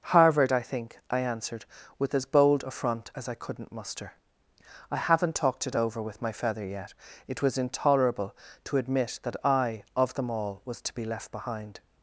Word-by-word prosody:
"Harvard, 160 -6 +8
I 125 -1 +4
think," 120 -1 -7
I 125 - +1
answered 115 -3 -3 0.3
with 140 +1 0
as 135 -1 +1
bold 145 -2 +6
a 130 - -7
front 115 -3 -3
as - - -8
I - - -4
couldn't - - -9
muster. - - -8 0.8
"I - - -1
haven't 165 -1 +3
talked 135 -2 +1
it 130 - -5
over 115 -1 0
with 110 -1 -8
my 115 -2 -1
feather 110 -1 -3
yet." 95 0 -8 0.3
It - - -6
was 135 -1 +2
intolerable 125 -5 +2 0.3
to 140 - -1
admit 130 -2 0
that - - -4
I 125 -6 +2
of 130 -1 +3
them 125 -4 -2
all 105 -3 -4
was 120 -2 -8
to - - -3
be 115 - -5
left 115 0 -6
behind. 105 -4 -8
125 Hz, 190 wpm, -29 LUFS, 115-135 Hz, 0.8 s, Harvard